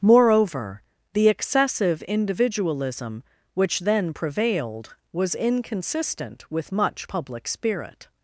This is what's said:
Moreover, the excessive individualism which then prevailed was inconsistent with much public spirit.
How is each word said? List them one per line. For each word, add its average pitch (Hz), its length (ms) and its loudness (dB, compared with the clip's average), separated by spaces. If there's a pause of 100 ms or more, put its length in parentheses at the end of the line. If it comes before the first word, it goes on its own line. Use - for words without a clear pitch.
Moreover, 214 800 4 (320)
the 214 160 6
excessive 208 720 0
individualism 175 1200 -2 (300)
which 185 280 0
then 190 320 0
prevailed 147 840 -4 (180)
was 185 220 -2
inconsistent 233 1120 -4
with 160 220 -4
much 190 400 -2
public 131 420 -6
spirit. 175 640 -6 (140)